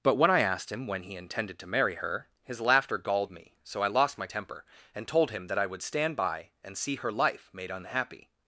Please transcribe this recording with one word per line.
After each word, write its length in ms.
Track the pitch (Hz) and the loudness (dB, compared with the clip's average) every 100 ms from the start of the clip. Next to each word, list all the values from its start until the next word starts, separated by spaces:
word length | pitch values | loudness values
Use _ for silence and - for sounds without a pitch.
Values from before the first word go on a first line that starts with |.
But 120 | 139 | 4
when 160 | 120 165 | 6 6
I 100 | 180 | 6
asked 300 | 104 95 - | 4 0 -4
him 160 | 104 127 | -6 -4
when 160 | 95 | -6
he 120 | 90 | -6
intended 440 | 92 90 - 104 87 | -10 -6 -4 -4 -8
to 80 | 90 | -2
marry 280 | 117 113 | 2 2
her 320 | 90 85 92 - _ | 0 -4 -6 -8 _
his 160 | - 117 | -12 -2
laughter 380 | 117 135 - 104 | 6 6 4 -4
galled 340 | 98 101 101 | 0 0 0
me 260 | 85 - _ | -6 -18 _
so 180 | - 107 | -8 0
I 60 | 101 | 2
lost 300 | 113 139 - | 4 2 0
my 100 | |
temper 400 | 95 107 98 - - - - | -6 -6 -6 -14 -16 -20 -14
and 120 | 107 113 | -12 0
told 240 | 160 151 | 4 4
him 160 | 101 90 | 0 -2
that 120 | 101 | 0
I 80 | 98 | 0
would 160 | 92 | -2
stand 320 | - 151 156 | -4 -2 -2
by 360 | 131 92 82 82 _ | 0 -2 -2 -10 _
and 140 | 98 98 | -12 -6
see 180 | - | -4
her 160 | 135 120 | -2 -2
life 380 | 107 143 - - | 2 0 0 -14
made 180 | 95 92 | -10 -8
unhappy. 580 | 92 90 127 123 - - _ | -8 -4 -4 -4 -10 -20 _